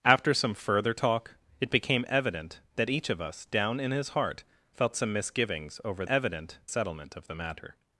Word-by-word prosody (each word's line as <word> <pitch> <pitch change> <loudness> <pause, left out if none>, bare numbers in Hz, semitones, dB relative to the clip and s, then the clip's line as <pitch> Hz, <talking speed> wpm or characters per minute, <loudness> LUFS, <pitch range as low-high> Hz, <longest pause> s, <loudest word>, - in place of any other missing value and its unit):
After 130 +4 +8
some 110 -5 +2
further 105 +3 +2
talk, 115 0 0 0.2
it - - 0
became 125 -2 +4
evident 120 -12 0 0.2
that 115 +1 +1
each 145 +4 0
of 85 - -3
us, 80 -1 -8
down 110 +4 +1
in 130 -1 -2
his 140 +1 -1
heart, - - -1 0.3
felt - - +1
some 105 - 0
misgivings 105 - -2
over 95 -1 -4
evident 105 -12 0
settlement 75 -4 -4
of - - -14
the 80 - -10
matter. 80 -1 -9
110 Hz, 180 wpm, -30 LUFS, 85-130 Hz, 0.3 s, After